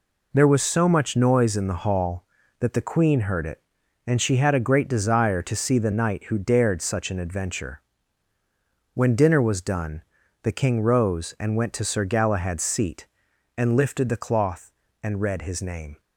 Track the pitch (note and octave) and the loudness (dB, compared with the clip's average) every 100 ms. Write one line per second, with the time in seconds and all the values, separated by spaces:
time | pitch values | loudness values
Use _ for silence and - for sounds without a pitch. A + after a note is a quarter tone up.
0 | _ _ _ C#3 D3 C#3 - E3+ F3+ E3 | _ _ _ 4 6 4 2 2 4 2
1 | C3+ A#2+ B2 B2+ A#2 G#2 F#2+ F#2 G#2+ F#2+ | 2 0 2 4 2 0 -2 -2 -2 0
2 | F2+ F2 _ _ _ _ B2 A#2+ - E3 | -2 -6 _ _ _ _ -4 -2 -2 0
3 | D#3+ C#3+ G2+ F2+ D#2 - _ _ _ _ | 2 2 0 -2 -4 -10 _ _ _ _
4 | - B2 - B2+ D3 C#3 A#2 C3+ - A#2+ | -4 -2 0 2 2 2 2 0 2 -2
5 | G2+ A#2 A2+ F#2 - G#2+ - B2+ G#2+ G2+ | 2 2 2 0 -2 -6 0 0 2 0
6 | A2+ G2 - A2 F#2+ A#2+ A#2 F2 - F#2+ | -2 -4 -4 -4 2 2 4 0 -4 -6
7 | - F#2 F2 G2 F#2 - C2 - _ _ | -6 -6 -6 -6 -6 -8 -10 -14 _ _
8 | _ _ _ _ _ _ _ _ _ - | _ _ _ _ _ _ _ _ _ 0
9 | B2+ A2 D#3 D#3 A2+ G2 G2 F#2 D#2+ D#2 | 2 6 6 6 2 0 -2 -4 -4 -8
10 | _ _ _ _ A#2 - C3+ A#2 G#2+ B2 | _ _ _ _ -6 -2 0 2 2 2
11 | G#2 E2+ E2 - G#2+ A2 A2+ - G#2+ - | 2 0 -6 -6 -2 -2 -2 -4 -4 -2
12 | G2 A2+ A2 G2 F#2+ F2 - - F#2 - | 0 0 2 0 -2 -4 -4 -2 -4 -6
13 | - _ _ _ _ - A#2+ A#2+ C#3 - | -20 _ _ _ _ -2 2 2 0 -2
14 | B2 A2+ - A2+ G2 E2+ - _ _ _ | -2 -4 -2 -2 -2 -4 -18 _ _ _
15 | G#2+ G2+ G#2 F#2 D#2+ F2 F#2 E2+ D#2 C#2+ | -6 -4 -4 -4 -6 -6 -6 -8 -12 -18
16 | _ | _